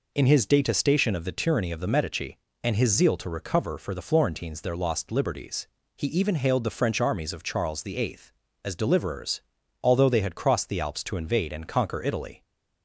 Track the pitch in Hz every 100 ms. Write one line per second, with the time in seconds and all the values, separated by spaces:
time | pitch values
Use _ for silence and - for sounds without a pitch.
0 | _ - 135 143 - 143 127 107 - 143
1 | 120 92 85 90 165 139 90 80 90 135
2 | 160 - 69 - _ _ 120 107 120 113
3 | 170 90 90 82 - 170 98 76 - 90
4 | - 160 117 78 82 78 95 85 87 80
5 | - 117 98 71 - - - _ _ _
6 | 143 165 196 165 131 131 113 - 117 104
7 | 127 104 78 85 - 107 82 78 101 95
8 | 101 - - _ _ _ 104 85 113 170
9 | 95 67 57 - _ _ _ _ 123 127
10 | 135 120 98 - 135 113 - 95 76 -
11 | - 92 80 117 80 78 80 131 104 78
12 | 139 104 60 - _ _ _ _